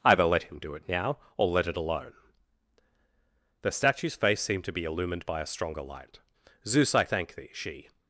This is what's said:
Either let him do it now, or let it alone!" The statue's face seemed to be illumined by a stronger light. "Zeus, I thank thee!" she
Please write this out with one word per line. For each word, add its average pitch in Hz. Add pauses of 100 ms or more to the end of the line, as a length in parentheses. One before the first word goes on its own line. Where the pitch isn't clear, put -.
Either 92
let 85
him -
do 73
it 78
now, 95 (200)
or 95
let 87
it 85
alone!" 80 (1500)
The 104
statue's 143
face 104
seemed 95
to 95
be 85
illumined 87
by 80
a 76
stronger 78
light. 67 (460)
"Zeus, 127
I 110
thank 92
thee!" -
she - (220)